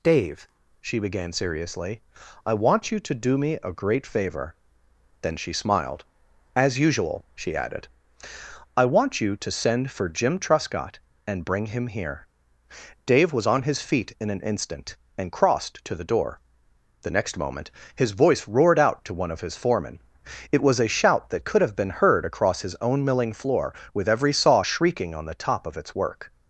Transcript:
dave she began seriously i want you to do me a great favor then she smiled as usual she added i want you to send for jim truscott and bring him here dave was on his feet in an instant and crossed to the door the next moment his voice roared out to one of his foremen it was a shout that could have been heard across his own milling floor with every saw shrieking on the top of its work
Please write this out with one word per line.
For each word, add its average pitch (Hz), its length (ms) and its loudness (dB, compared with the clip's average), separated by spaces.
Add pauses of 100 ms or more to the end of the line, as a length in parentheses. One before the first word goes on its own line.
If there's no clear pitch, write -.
dave 117 440 2 (340)
she - 160 -4
began 95 340 -4
seriously 87 680 -6 (420)
i 113 120 2
want 135 360 4
you 214 100 -2
to - 120 -6
do 123 240 0
me 147 240 -2
a 92 100 -6
great 104 360 -2
favor 82 480 -4 (680)
then 82 160 -4
she 85 160 -8
smiled 76 520 -2 (500)
as 127 240 4
usual 113 440 0 (120)
she 82 200 -6
added - 320 -6 (880)
i 127 100 6
want 208 360 2
you 104 160 0
to - 140 -6
send 123 400 0
for 95 180 -2
jim 123 300 0
truscott - 580 0 (300)
and 95 180 -4
bring 98 220 0
him 120 220 -6
here 85 380 -8 (760)
dave 151 300 6
was 113 120 -2
on 120 180 2
his 139 180 -2
feet - 380 -2
in 107 100 -2
an 101 100 -4
instant - 560 -6 (220)
and 92 160 -8
crossed - 500 0
to - 100 -8
the 82 140 -8
door 95 320 -2 (640)
the - 80 -6
next - 260 -2
moment 71 340 -6 (240)
his 120 180 0
voice 139 360 4
roared 151 320 4
out 139 240 2
to 98 100 -10
one 87 160 -4
of 78 120 -8
his 85 160 -8
foremen 98 420 -2 (500)
it 143 120 4
was 131 180 4
a 110 80 2
shout - 400 2
that - 160 -6
could - 160 2
have 123 160 0
been 95 240 -4
heard 123 240 4
across 90 380 0
his 90 140 -8
own 135 280 0
milling 127 300 0
floor 104 400 -2 (180)
with 95 140 -2
every 127 260 2
saw 127 300 6
shrieking 95 560 -2
on 78 80 -8
the 80 160 -10
top - 260 -4
of 78 120 -8
its - 180 -14
work - 380 -4 (160)